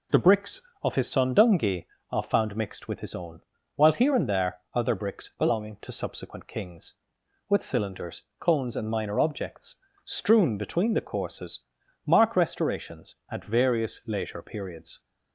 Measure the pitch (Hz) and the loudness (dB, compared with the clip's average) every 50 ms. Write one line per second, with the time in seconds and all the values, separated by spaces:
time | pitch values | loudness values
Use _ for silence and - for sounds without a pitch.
0 | _ _ - 127 110 180 202 196 - - - - _ _ _ _ - 131 - 139 | _ _ 2 6 6 6 6 6 2 -2 -2 -2 _ _ _ _ -6 -2 0 0
1 | 123 - - 139 127 127 127 175 226 240 208 151 117 101 92 87 - _ _ _ | 0 2 2 2 2 4 6 6 6 6 6 4 4 0 0 -2 -6 _ _ _
2 | _ _ - 107 - - - 117 110 107 101 107 110 - - - - - 104 - | _ _ -4 -4 0 2 2 2 2 0 -2 -4 -4 -4 -4 -10 -6 -6 -6 -4
3 | - - - 98 87 85 82 85 _ _ _ _ _ _ _ - 147 156 156 - | -4 -4 -4 -4 -6 -10 -12 -16 _ _ _ _ _ _ _ 4 4 4 6 4
4 | 240 294 294 233 147 107 98 95 92 90 - _ _ _ _ 120 117 123 113 92 | 0 2 2 0 0 2 0 0 0 0 -2 _ _ _ _ -2 0 0 -2 -2
5 | 104 98 - - - - _ _ - 120 117 110 107 107 104 _ - - - - | -2 -6 -6 -6 -10 -12 _ _ 0 0 0 -2 -4 -8 -12 _ -8 -6 -4 -4
6 | - 101 - - - - - 95 - - - 110 98 90 85 82 - - _ _ | -4 -4 -6 -8 -10 -8 -10 -14 -14 -8 -8 -8 -6 -6 -10 -12 -12 -14 _ _
7 | _ _ _ _ _ _ _ _ _ _ 202 196 - - - 120 104 98 95 - | _ _ _ _ _ _ _ _ _ _ 0 2 2 2 0 0 0 -2 -6 -8
8 | 90 85 - - _ _ _ _ - - 165 143 131 123 113 123 110 110 110 110 | -8 -8 -8 -12 _ _ _ _ 2 2 2 2 0 -2 -4 -4 -4 -2 -2 -2
9 | 110 104 104 120 143 160 143 - 95 85 - - - - - _ _ _ _ _ | -2 -2 0 0 0 0 -2 -6 -8 -8 -8 -10 -10 -10 -10 _ _ _ _ _
10 | _ - - - - - 226 226 185 127 107 98 104 - - 165 202 240 214 143 | _ -4 -4 -2 2 4 4 4 4 2 0 -2 -4 -4 -2 -2 0 0 0 -2
11 | - - - 101 92 87 - - 92 87 - - _ _ _ _ _ _ _ _ | -2 -4 -4 -4 -4 -4 -6 -6 -4 -6 -6 -8 _ _ _ _ _ _ _ _
12 | _ 143 156 196 226 220 - 185 170 - - - 170 135 104 90 - - 82 80 | _ 2 4 4 4 4 4 0 0 0 0 -2 -2 -2 -2 -4 -6 -12 -14 -12
13 | - - - _ _ _ 117 101 - 104 110 117 127 131 120 113 113 107 - - | -14 -16 -16 _ _ _ -8 -8 -6 0 0 2 2 2 2 0 0 -2 -4 -6
14 | _ 110 107 101 92 - - 85 - - - 107 98 92 85 82 82 - - - | _ -4 -4 -4 -4 -6 -8 -12 -10 -8 -8 -8 -8 -8 -10 -10 -12 -12 -14 -14
15 | _ _ _ _ _ _ | _ _ _ _ _ _